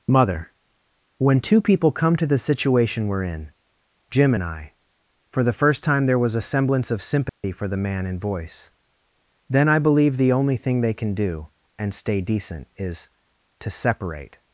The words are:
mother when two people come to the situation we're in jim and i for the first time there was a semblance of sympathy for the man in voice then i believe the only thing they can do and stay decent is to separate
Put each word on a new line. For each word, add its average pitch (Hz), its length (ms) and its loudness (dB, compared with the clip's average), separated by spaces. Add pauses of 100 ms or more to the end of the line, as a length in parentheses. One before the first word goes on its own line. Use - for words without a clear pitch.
mother 101 440 2 (640)
when 135 220 4
two 220 220 4
people 180 300 2
come 165 260 0
to 156 100 -2
the 143 100 2
situation 123 680 0
we're 98 160 -2
in 80 280 -6 (580)
jim 135 240 2
and 98 80 0
i 80 300 -8 (600)
for 127 120 0
the 117 80 2
first 147 320 0
time 139 220 0
there 127 120 2
was 120 160 0
a 113 80 -2
semblance 135 480 0
of 107 120 -4
sympathy 131 500 -4
for 101 160 -6
the 95 100 -2
man 98 280 -2
in 92 120 -4
voice 90 540 -8 (760)
then 139 200 2
i 156 100 4
believe 147 400 4
the 131 140 4
only 135 240 2
thing 123 240 -2
they 113 140 0
can 104 200 -4
do 87 340 -4 (300)
and 101 160 -4
stay 104 260 -2
decent 92 560 -4
is 90 320 -8 (520)
to 110 100 -8
separate 85 680 -4 (160)